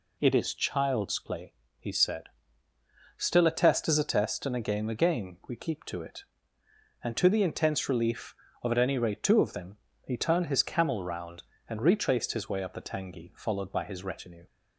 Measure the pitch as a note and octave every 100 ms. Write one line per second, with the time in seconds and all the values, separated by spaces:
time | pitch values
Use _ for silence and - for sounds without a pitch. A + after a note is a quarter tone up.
0 | _ _ C#3+ B2 - - - C#3+ C#3 B2
1 | G2 - - F2 F2+ _ _ _ G#2 -
2 | - E2 - _ _ _ _ _ _ _
3 | - _ - F3 E3 - E3+ - - D3+
4 | D3 A2 G#2+ - C#3 B2 A2+ G#2 G#2+ A2
5 | E3+ D#3 F#2+ F#2 - A#2+ - D#3 - F2+
6 | D#2+ - - _ _ _ _ _ _ _
7 | A#2 - F#3 G#3+ F#3 - D#3 D3+ - B2
8 | A2+ A#2 - _ - _ A#2 A#2 B2+ C3+
9 | A#2 G2+ - A3+ A#2+ - F2+ G2+ _ _
10 | - B2 - E3+ D3+ C#3+ - - D#3+ A2
11 | F2+ E2+ E2+ E2+ - _ - G#2+ C3+ G#3+
12 | - B2+ - A#2 - G2 F#2 - - G2
13 | F#2+ E2+ F2 - - G2 G2 F#2 F2 F#2
14 | F#2+ E2+ F2+ E2+ E2+ _ _